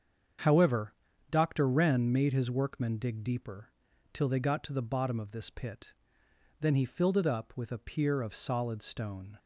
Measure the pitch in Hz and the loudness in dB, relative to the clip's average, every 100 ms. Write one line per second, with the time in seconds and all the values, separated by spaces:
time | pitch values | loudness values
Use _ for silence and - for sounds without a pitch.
0 | _ _ _ - 151 151 175 120 107 _ | _ _ _ -2 4 6 6 2 -4 _
1 | _ _ _ 156 165 - 135 131 170 127 | _ _ _ 0 0 2 2 4 4 4
2 | 120 127 143 131 123 123 139 - 117 113 | 4 4 2 2 0 0 -2 -2 -4 -2
3 | 120 110 107 123 - 98 - _ _ _ | -4 -4 -4 -6 -6 -14 -16 _ _ _
4 | _ - 139 131 135 151 - 135 117 131 | _ -4 0 0 0 -2 -4 -6 -2 -2
5 | 127 117 104 110 - - 120 101 - _ | -2 -4 -6 -8 -10 -8 -10 -10 -18 _
6 | _ _ _ _ _ _ 156 135 127 - | _ _ _ _ _ _ 2 2 0 0
7 | 180 196 160 113 - - 117 117 - - | 2 4 2 -2 -6 -8 -8 -8 -6 -2
8 | 143 139 113 - - 120 120 110 - - | 0 0 -2 -6 -4 -2 -2 -6 -8 -6
9 | 107 95 98 107 | -6 -8 -14 -18